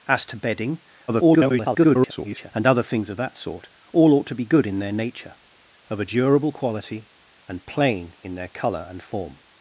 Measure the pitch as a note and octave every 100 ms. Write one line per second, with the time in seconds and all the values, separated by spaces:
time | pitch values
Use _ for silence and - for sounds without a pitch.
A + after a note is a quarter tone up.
0 | - C3 - A2 A#2+ G#2+ A#2 D#3+ _ _
1 | - A2+ E3 D#3+ C3+ B2 A#2 B2 E3 B2+
2 | B2+ - G#2 G#2+ - A2 A#2+ B2 A2+ A#2+
3 | G#2 G2 B2+ - - F2 - _ _ F3
4 | D#3+ C#3+ - A#2+ A2+ D#3+ G#2 G2 G2+ G#2
5 | A#2 - - - _ _ _ _ _ G#2
6 | G2 A2+ C3+ C#3+ D3+ C#3+ B2+ G#2+ - G#2+
7 | G#2 _ _ _ - F#2 - - C#3 G2+
8 | E2+ _ F#2+ F2+ F2+ - A#2+ F2+ E2 F#2
9 | - G#2+ D#2+ C2+ _ _